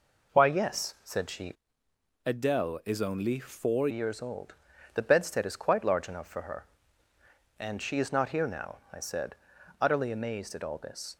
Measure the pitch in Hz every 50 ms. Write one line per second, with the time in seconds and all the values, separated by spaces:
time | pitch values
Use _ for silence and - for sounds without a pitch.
0 | _ _ _ _ _ _ _ 139 139 139 147 180 214 - - - - - - _
1 | _ - - 104 90 - - - 92 87 - _ _ _ _ _ _ _ _ _
2 | _ _ _ _ _ 127 123 120 123 139 143 127 90 85 82 82 - 104 107 104
3 | 107 98 98 95 98 117 127 131 - - - - - 120 117 127 143 143 123 113
4 | 117 110 107 - 123 123 110 98 95 - - _ _ _ - - - - _ 117
5 | 117 - 143 170 175 - - 117 101 98 - - - - 175 208 - 104 95 87
6 | 87 - 90 87 82 - - 87 85 92 - - - _ _ _ _ _ _ _
7 | _ _ _ _ _ - - _ _ _ _ _ 107 107 104 98 - - 147 139
8 | 135 - - 135 131 - - 160 160 127 90 69 - - - - - - - -
9 | - - - 85 69 - - _ _ - - - - - - _ - 139 151 143
10 | 135 120 113 110 113 117 113 101 95 - - 82 82 80 76 - - - - -
11 | - - -